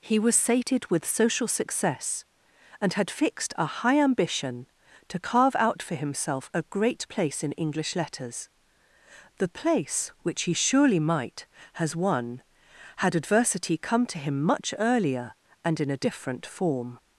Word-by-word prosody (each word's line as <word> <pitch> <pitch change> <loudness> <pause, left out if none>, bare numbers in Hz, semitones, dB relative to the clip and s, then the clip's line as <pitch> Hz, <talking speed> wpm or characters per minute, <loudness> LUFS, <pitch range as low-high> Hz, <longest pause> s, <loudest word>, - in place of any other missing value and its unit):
He 220 - +1
was 225 +1 +4
sated 245 +3 +4
with 170 -4 0
social 230 +1 +2
success, - - -1 0.6
and 200 -4 +1
had 200 -4 -1
fixed 310 +9 -1
a - - 0
high 250 +5 +2
ambition 160 - +1 0.4
to 185 - -6
carve 250 +8 +4
out 225 0 +2
for 185 - -8
himself 140 -3 -4
a 170 - 0
great 215 - -1
place 160 - -2
in 145 - -2
English 155 +1 -3
letters, 130 -8 -6 0.9
the 190 -3 -1
place 335 - 0
which - - -2
he 175 -3 0
surely 265 - +5
might 160 +1 -2 0.3
has 165 -1 -3
won 125 -10 -1 0.6
had 185 -2 +2
adversity 180 -1 +2
come 230 +9 +1
to 180 - -7
him 145 -2 -3
much 165 - +1
earlier 160 - +1 0.3
and 160 -2 0
in 140 - -1
a 140 - -2
different 130 -2 -4
form. 125 -10 -4
175 Hz, 150 wpm, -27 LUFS, 150-230 Hz, 0.9 s, surely